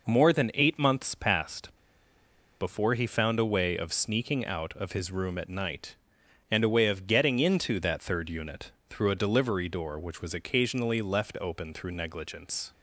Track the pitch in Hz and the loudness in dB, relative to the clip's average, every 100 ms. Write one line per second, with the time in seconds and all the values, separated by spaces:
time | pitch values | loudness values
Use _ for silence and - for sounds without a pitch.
0 | - 120 160 160 117 - 143 - 143 131 | 4 6 6 6 0 2 2 4 2 2
1 | - - 113 90 76 - - _ _ _ | -4 -4 0 0 -2 -12 -16 _ _ _
2 | _ _ _ _ _ _ 92 - 107 120 | _ _ _ _ _ _ -4 2 2 2
3 | 120 - 110 113 113 101 90 82 85 - | 0 2 2 4 2 2 2 0 -4 -4
4 | - 107 - 139 117 90 80 - 92 98 | -2 -2 -2 -4 -2 -4 -6 -6 -6 -4
5 | 90 95 92 90 85 95 92 73 - - | -4 -4 -2 -4 -6 -6 -6 -6 -14 -20
6 | _ _ _ _ _ 110 110 117 107 95 | _ _ _ _ _ 2 4 4 4 2
7 | 95 110 143 123 165 190 - 101 87 80 | 2 4 4 2 2 2 0 0 0 -2
8 | - 87 82 82 78 67 - _ _ - | -2 -2 -2 -6 -8 -10 -16 _ _ -2
9 | 104 95 104 117 127 95 90 87 78 76 | 0 2 2 2 2 0 -2 -4 -4 -6
10 | 85 - 78 85 - 123 123 131 117 113 | -8 -8 -8 -8 -2 0 2 0 -2 -2
11 | 101 98 107 - 90 82 80 80 90 87 | 0 0 0 -6 -6 -6 -8 -8 -8 -6
12 | 82 82 78 82 - - - _ | -6 -8 -10 -12 -10 -8 -10 _